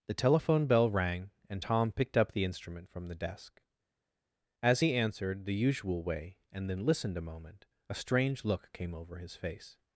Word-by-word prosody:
The 105 - -3
telephone 155 +3 +4
bell 120 -3 +6
rang 90 -1 -1 0.2
and 100 -2 -8
Tom 115 +3 +1
picked 135 +1 -2
up 110 -3 +5
the 100 -4 0
instrument 85 0 -9
from 90 -1 -11
the 85 - -9
desk. 80 - -9 1.0
As 125 +1 +5
he 165 0 +4
answered 100 -5 -1
the 100 0 -3
usual 100 -7 0
way 85 +2 -6
and 95 0 -6
then 95 +2 -4
listened 155 - +1
a 85 - -5
moment, 80 +4 -14 0.2
a - - -6
strange 130 0 0
look 105 -3 -2
came 85 -1 -8
over 85 +2 -12
his 85 -1 -12
face. - - -10
100 Hz, 185 wpm, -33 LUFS, 90-120 Hz, 1.0 s, bell